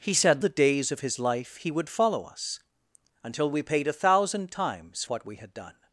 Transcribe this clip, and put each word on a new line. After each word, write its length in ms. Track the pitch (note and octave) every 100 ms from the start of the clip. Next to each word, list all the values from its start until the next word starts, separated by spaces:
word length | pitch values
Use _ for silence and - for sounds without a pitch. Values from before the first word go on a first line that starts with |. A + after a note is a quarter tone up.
He 140 | -
said 260 | F#3+ F3+ C#3+
the 220 | F#3 D3+
days 320 | C#3 C#3+ C3
of 80 | C#3+
his 180 | C3+ -
life 380 | B2 A#2+ B2 -
he 160 | E3+
would 160 | D3+ D#3+
follow 360 | - A3+ D#3
us, 360 | D#2+ - - - _ _ _ _ _ _
until 260 | A#2 A#2 D3
we 120 | D3+
paid 260 | C#3+ D3+ C#3+
a 100 | D3
thousand 540 | F#3+ F#3+ G3 G#3 F#3
times 540 | - F3 F#2 E2 -
what 200 | - A2+
we 120 | - G#2
had 160 | G#2+
done. 260 | G#2+ F2 _ _